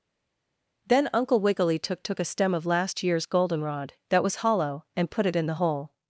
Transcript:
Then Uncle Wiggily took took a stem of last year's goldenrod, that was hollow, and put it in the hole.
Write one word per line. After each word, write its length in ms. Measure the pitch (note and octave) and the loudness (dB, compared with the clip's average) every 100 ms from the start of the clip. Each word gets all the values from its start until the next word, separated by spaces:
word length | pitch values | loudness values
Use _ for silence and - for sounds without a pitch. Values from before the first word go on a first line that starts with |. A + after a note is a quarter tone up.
| _ _ _ _ _ _ _ _ | _ _ _ _ _ _ _ _
Then 240 | - B3 D4 | 2 2 4
Uncle 260 | A3+ B3+ A#3 | 0 2 2
Wiggily 400 | G3+ G3+ F3 D#3+ | 4 2 2 0
took 240 | - F3+ | -2 -8
took 180 | - F#3+ | -6 -4
a 60 | |
stem 300 | F3 - F#3+ | -4 0 0
of 100 | E3+ | 0
last 380 | E3+ F3 F#3+ - | 0 0 -2 -2
year's 240 | F3+ E3 - | 0 0 0
goldenrod, 680 | F3+ F3+ D#3+ D3+ D3 C#3 _ _ | 0 2 -2 -4 -6 -8 _ _
that 160 | F#3 | 0
was 140 | G3 - | 0 -2
hollow, 480 | A3+ G#3+ D3 C#3+ _ - | 0 0 -2 -6 _ -4
and 140 | F3+ | -2
put 160 | - F#3+ | 0 0
it 80 | |
in 120 | E3 D#3+ | 0 -2
the 100 | |
hole. 380 | D#3 E3+ D3 D3+ _ | 0 0 -2 -8 _